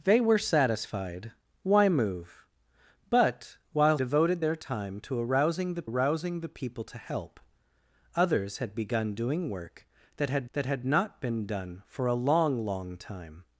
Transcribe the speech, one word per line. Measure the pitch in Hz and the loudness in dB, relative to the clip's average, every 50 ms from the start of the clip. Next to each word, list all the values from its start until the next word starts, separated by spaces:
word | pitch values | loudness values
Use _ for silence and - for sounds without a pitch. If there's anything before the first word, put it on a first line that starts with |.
| _ | _
They | 185 208 254 | 6 4 6
were | 240 220 220 214 | 6 4 4 4
satisfied; | - - - 151 135 120 113 104 - - - 101 95 92 87 92 104 113 - _ _ _ _ _ | 4 2 4 4 4 4 2 -2 -4 -6 -6 -4 -4 -4 -6 -8 -10 -12 -16 _ _ _ _ _
why | _ 190 202 208 208 | _ 4 4 6 6
move? | 196 180 139 113 101 92 87 85 - - - _ _ _ _ _ _ _ _ _ _ _ _ _ _ | 6 4 4 2 2 0 -4 -8 -12 -18 -20 _ _ _ _ _ _ _ _ _ _ _ _ _ _
But, | 233 247 214 131 120 - - - - _ _ _ | 4 4 4 4 2 -4 -18 -20 -20 _ _ _
while | _ 151 147 156 156 | _ 4 4 4 4
devoted | 139 131 123 139 151 165 170 180 170 | 2 0 2 4 4 4 4 2 0
their | 156 156 160 | 0 -2 -2
time | 160 - - 127 107 101 101 98 104 | -4 -4 -4 -4 -4 -4 -4 -6 -10
to | - - 131 120 | -6 -4 -4 -4
arousing | 117 120 131 135 147 165 160 170 185 180 175 | -2 0 2 2 2 2 0 -2 -4 -4 -4
the | 170 - | -6 -6
arousing | - 117 127 131 143 160 156 165 175 175 175 | -4 -2 0 2 2 0 -2 -2 -4 -6 -6
the | 160 160 _ | -8 -10 _
people | - 135 120 - - 110 | -6 -8 -6 -6 -8 -10
to | - - 120 | -10 -10 -16
help, | - - 151 110 85 - _ - _ _ _ _ _ _ _ _ _ _ _ _ _ _ _ | -8 -6 -6 -6 -6 -8 _ -20 _ _ _ _ _ _ _ _ _ _ _ _ _ _ _
others | 165 185 175 160 107 98 101 - - | 0 2 2 2 0 0 -4 -6 -6
had | - 107 101 | -6 -6 -4
begun | 110 110 98 120 113 110 107 101 | -6 -4 0 0 0 0 -2 -2
doing | 107 117 123 147 175 180 131 | -2 -2 -2 -2 -2 -4 -4
work | 101 90 85 85 _ - _ _ _ _ _ _ _ | -4 -6 -8 -10 _ -20 _ _ _ _ _ _ _
that | - 147 135 | -6 -4 -2
had | 135 139 123 120 | -2 -4 -4 -4
that | _ 151 135 | _ -4 -2
had | 127 139 123 123 | -2 -4 -2 0
not | 131 143 170 214 202 - _ | 2 2 2 0 0 -6 _
been | - 123 117 113 107 | -4 -4 -2 -2 -4
done | 98 107 98 92 90 87 92 - | -4 -4 -6 -6 -8 -10 -14 -16
for | _ - - 127 | _ -6 -4 -2
a | 123 123 | 0 0
long, | 120 123 135 151 170 165 151 135 120 110 | 0 2 2 2 4 2 2 0 -2 -2
long | 104 98 95 92 90 90 | -2 -4 -4 -4 -8 -10
time. | 87 - - 104 92 85 80 78 85 90 _ _ | -10 -10 -10 -10 -10 -10 -12 -14 -18 -20 _ _